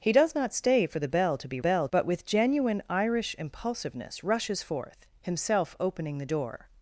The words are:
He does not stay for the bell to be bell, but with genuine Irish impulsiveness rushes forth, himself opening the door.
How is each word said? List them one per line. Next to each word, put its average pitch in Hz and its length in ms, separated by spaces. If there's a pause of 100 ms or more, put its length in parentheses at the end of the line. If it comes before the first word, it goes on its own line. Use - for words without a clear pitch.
He 220 100
does 294 220
not 269 200
stay 247 340
for - 100
the 147 100
bell 165 300
to - 100
be 131 140
bell, 165 340
but 180 120
with 175 220
genuine 233 640
Irish 214 480
impulsiveness 156 840
rushes 214 380
forth, - 440 (140)
himself 180 580
opening 156 400
the 139 80
door. 143 400 (160)